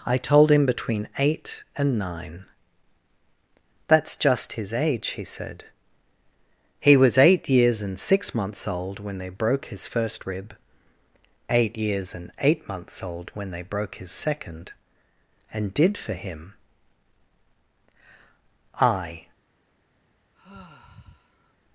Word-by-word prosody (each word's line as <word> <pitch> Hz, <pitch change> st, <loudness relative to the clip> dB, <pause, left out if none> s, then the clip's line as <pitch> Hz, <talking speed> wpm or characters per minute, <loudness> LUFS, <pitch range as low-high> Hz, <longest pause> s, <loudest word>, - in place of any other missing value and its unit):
I 125 Hz, +1 st, +1 dB
told 150 Hz, +3 st, +6 dB
him 145 Hz, -1 st, +6 dB
between 115 Hz, -4 st, -2 dB
eight 160 Hz, -, -1 dB
and 140 Hz, -4 st, 0 dB
nine. 85 Hz, -1 st, -8 dB, 1.4 s
"That's 155 Hz, -1 st, +4 dB
just 130 Hz, -4 st, +1 dB
his 110 Hz, -2 st, -6 dB
age," 130 Hz, 0 st, -1 dB
he -, -, -8 dB
said. -, -, -8 dB, 1.1 s
"He 145 Hz, -1 st, +8 dB
was 130 Hz, -1 st, +5 dB
eight 170 Hz, +3 st, +6 dB
years 120 Hz, -4 st, +4 dB
and 95 Hz, -2 st, -5 dB
six 195 Hz, -, +3 dB
months 100 Hz, -3 st, -4 dB
old 95 Hz, +1 st, -5 dB
when 100 Hz, -2 st, -8 dB
they 95 Hz, 0 st, -8 dB
broke 110 Hz, +8 st, -2 dB
his 100 Hz, -, -4 dB
first 115 Hz, -2 st, -3 dB
rib; 95 Hz, +3 st, -8 dB, 0.9 s
eight 120 Hz, -2 st, +2 dB
years 100 Hz, -4 st, -3 dB
and 85 Hz, -1 st, -11 dB
eight -, -, +1 dB
months -, -, -8 dB
old 85 Hz, -1 st, -9 dB
when 100 Hz, -2 st, -7 dB
they 85 Hz, 0 st, -8 dB
broke 100 Hz, +3 st, -6 dB
his 90 Hz, -1 st, -6 dB
second, 95 Hz, -, -4 dB, 0.8 s
and 105 Hz, -3 st, -5 dB
did 185 Hz, +7 st, +3 dB
for -, -, -6 dB
him." 90 Hz, -1 st, -11 dB, 2.3 s
I 85 Hz, -3 st, 0 dB
105 Hz, 120 wpm, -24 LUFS, 95-135 Hz, 2.3 s, He